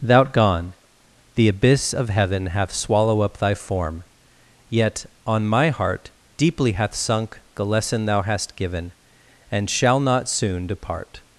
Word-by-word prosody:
Thou'rt 130 +2 +6
gone; 95 -5 +2 0.6
the 115 -2 +5
abyss 125 +7 +4
of 130 -4 -2
heaven 100 -2 0
Hath 95 +1 -3
swallow 110 0 +2
up 100 -1 -2
thy 100 0 +1
form; 90 -4 -5 0.7
yet, 115 -2 0 0.2
on 110 -1 0
my 130 +10 +4
heart 95 -9 -3 0.3
Deeply 145 -6 +2
hath 105 -2 -2
sunk 110 -1 -2
the 100 - -3
lesson 110 +1 0
thou 100 -1 +1
hast 105 -1 -3
given, 90 -2 -6 0.6
And 100 -1 -2
shall 130 +1 +4
not 125 -2 +1
soon 90 -7 -1
depart. - - -8
105 Hz, 150 wpm, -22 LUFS, 95-120 Hz, 0.7 s, Thou'rt